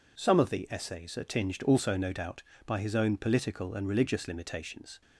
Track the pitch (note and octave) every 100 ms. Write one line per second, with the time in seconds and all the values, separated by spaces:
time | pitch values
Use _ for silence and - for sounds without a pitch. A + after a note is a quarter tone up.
0 | _ - - F#3 B2+ F#2+ - G#2 - F2
1 | E2+ - - B2 F#2+ F#2 - C3+ - F#2+
2 | F#2 F#2 F2 - - - - G#2 G#2+ A2
3 | A2 G#2 A2+ A#2+ - - F#2 G#2 G2 G#2
4 | B2+ G#2+ - E2+ E2+ E2 D#2 - - -
5 | _